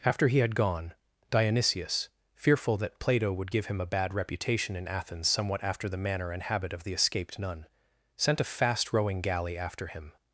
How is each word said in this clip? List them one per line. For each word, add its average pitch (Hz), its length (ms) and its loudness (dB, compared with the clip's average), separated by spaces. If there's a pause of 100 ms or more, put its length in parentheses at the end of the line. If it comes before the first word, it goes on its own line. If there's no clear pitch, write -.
After 131 260 4
he 139 100 4
had 113 160 4
gone, 85 400 0 (340)
Dionysius, 110 800 2 (240)
fearful 143 440 4
that 101 200 -4
Plato 110 340 2
would 95 200 -4
give 107 160 0
him 98 160 -2
a 90 40 -2
bad 95 280 -2
reputation 104 640 -2
in 90 100 -6
Athens 87 400 -4
somewhat 101 340 0
after 98 280 -2
the 92 80 -4
manner 95 340 -2
and 92 120 -6
habit 95 280 -2
of 87 120 -10
the 95 100 -4
"escaped - 440 -2
nun" 87 280 -6 (500)
sent - 260 0
a 131 40 2
fast - 480 0
rowing 101 300 2
galley 87 340 -2
after 90 300 -6
him. 78 260 -12 (220)